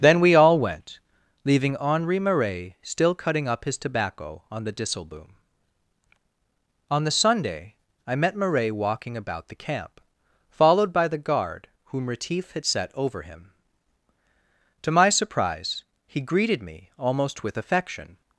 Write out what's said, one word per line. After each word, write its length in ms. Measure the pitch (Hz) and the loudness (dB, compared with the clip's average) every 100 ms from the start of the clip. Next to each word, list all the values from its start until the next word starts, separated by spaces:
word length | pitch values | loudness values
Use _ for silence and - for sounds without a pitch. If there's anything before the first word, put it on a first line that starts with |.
Then 180 | 143 175 | 8 8
we 140 | 175 | 6
all 260 | 165 160 165 | 8 8 6
went, 400 | 110 85 - - _ _ _ _ | 0 -4 -14 -20 _ _ _ _
leaving 320 | 139 139 139 139 | 2 2 2 -2
Henri 400 | 143 156 165 190 | -2 0 0 -2
Marais 580 | 196 175 107 90 90 - | 0 0 0 -4 -10 -16
still 320 | - - 165 | -14 0 0
cutting 340 | 180 - 156 135 | 0 -4 -2 -2
up 180 | 117 | -4
his 120 | 147 - | -4 -6
tobacco 640 | - 120 98 - 76 80 _ | -4 -2 -4 -6 -14 -14 _
on 140 | 110 | -8
the 80 | 110 | -8
disselboom. 640 | 104 110 95 82 78 - 98 _ _ _ _ _ _ _ _ _ _ _ _ _ _ _ | -6 -8 -8 -12 -18 -20 _ _ _ _ _ _ _ _ _ _ _ _ _ _ _ _
On 140 | 147 | -2
the 80 | 156 | 0
Sunday 640 | - 220 233 113 78 95 _ _ _ - | 2 2 2 -2 -8 -14 _ _ _ -6
I 80 | 127 | 0
met 200 | 170 202 | 0 0
Marais 360 | 196 143 113 | 0 0 0
walking 460 | 107 104 110 - 117 | 0 -2 -2 -8 -10
about 320 | 101 85 - | -8 -10 -10
the 60 | - | -14
camp, 440 | - 139 - _ _ _ _ _ _ | -8 -8 -8 _ _ _ _ _ _
followed 460 | _ 156 180 208 | _ 6 6 4
by 160 | 175 170 | 0 -2
the 80 | 156 | -2
guard 500 | 147 139 87 82 - _ | -2 -2 -2 -8 -18 _
whom 240 | _ 135 123 | _ -6 -6
Retief 440 | 120 - 175 180 | -8 -6 -6 -6
had 120 | 165 | -6
set 280 | - 104 90 | -4 -4 -4
over 300 | - 135 90 | -4 -4 -4
him. 280 | 80 80 90 _ _ _ _ _ _ _ _ _ _ _ _ _ | -14 -18 -20 _ _ _ _ _ _ _ _ _ _ _ _ _
To 80 | - | 0
my 180 | 165 190 | 4 4
surprise 760 | 196 208 - 92 80 85 - _ _ _ | 4 -2 -2 -2 -4 -10 -12 _ _ _
he 140 | 147 | -8
greeted 420 | 127 175 220 165 | -2 0 0 -2
me 280 | 90 80 92 - | -6 -18 -20 -4
almost 460 | 127 135 139 - | -2 0 -2 -4
with 140 | 107 110 | -8 -8
affection. 580 | - 180 180 - 80 90 _ | -2 -2 -2 -16 -16 -20 _